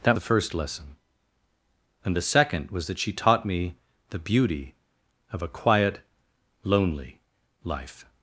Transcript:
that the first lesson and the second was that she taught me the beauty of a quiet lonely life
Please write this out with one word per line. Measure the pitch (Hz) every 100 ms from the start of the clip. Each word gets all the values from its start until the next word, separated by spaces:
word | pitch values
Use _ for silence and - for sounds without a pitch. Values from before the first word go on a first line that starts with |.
that | 120
the | 113
first | - 113 -
lesson | 82 76 - 73 71 _ _ _ _ _ _ _ _ _ _
and | 98 87
the |
second | - 143 143 82 69
was | 92 82
that | 92
she | -
taught | - 113 113 101
me | 90 90 - _ _ _
the | 87
beauty | 80 117 123 76 69 _ _ _ _ _ _
of | 92
a | 87
quiet | - 117 104 101 98 _ _ _ _ _ _
lonely | 98 101 92 71 65 - _ _ _ _
life | 87 71 67 - - _